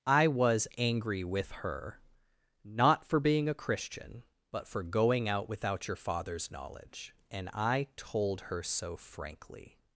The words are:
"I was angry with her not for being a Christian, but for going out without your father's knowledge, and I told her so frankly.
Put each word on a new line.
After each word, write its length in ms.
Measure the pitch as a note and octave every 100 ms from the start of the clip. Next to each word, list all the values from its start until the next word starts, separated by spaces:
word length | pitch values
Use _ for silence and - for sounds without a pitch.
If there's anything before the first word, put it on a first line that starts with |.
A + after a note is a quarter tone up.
"I 220 | - C#3+ D#3+
was 400 | B2+ B2 A2+ - -
angry 460 | A#2+ A#2 A2 G2
with 280 | F2+ G2 F#2+
her 480 | - F#2+ C#2+ - - - _ _ _ _ _
not 420 | G#2 G#2+ C3 D#3
for 140 | - D#3
being 280 | D3 D3+ D3
a 40 |
Christian, 720 | D3 - G#2+ - - - A#2+ - _ _
but 160 | G#2+ -
for 160 | G#2
going 440 | F2 A2 A#2 B2 A2
out 180 | G2+ G2
without 400 | G#2+ G#2 G2 -
your 100 | F#2
father's 540 | - F2 E2+ E2+ -
knowledge, 640 | C2+ C2+ - - - - _ _
and 200 | G2 F#2
I 340 | G#2+ A2 C3+ C#3
told 460 | - - A2 G2+ F#2+
her 220 | - F2
so 340 | - - F2 E2+
frankly. 800 | - - D2+ - - - - _ _